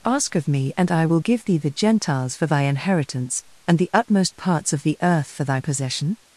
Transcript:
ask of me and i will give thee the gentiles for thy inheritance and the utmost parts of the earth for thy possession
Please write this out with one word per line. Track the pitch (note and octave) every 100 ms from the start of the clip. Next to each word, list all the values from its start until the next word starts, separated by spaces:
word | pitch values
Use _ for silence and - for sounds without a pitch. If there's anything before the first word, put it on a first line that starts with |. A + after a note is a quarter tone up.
ask | A3+ C#4 -
of | F3 D3
me | C#3 C3+
and | - F3
i | E3+
will | D#3+ E3
give | D#3+ A#3+
thee | - E3
the | D3
gentiles | - G#3+ A3 - C3+ B2+
for | - D#3
thy | D3
inheritance | C#3 C#3 F#3+ F3+ C#3 C3 B2+ - - - -
and | E3+
the | F3+
utmost | G#3 A#3+ G3+ F3+ -
parts | F#3+ D#3+ -
of | D3+
the | D3+ D3+
earth | F3 E3 C#3
for | -
thy | C#3 C3
possession | D#3+ C3+ C3 - C#3+ A3 _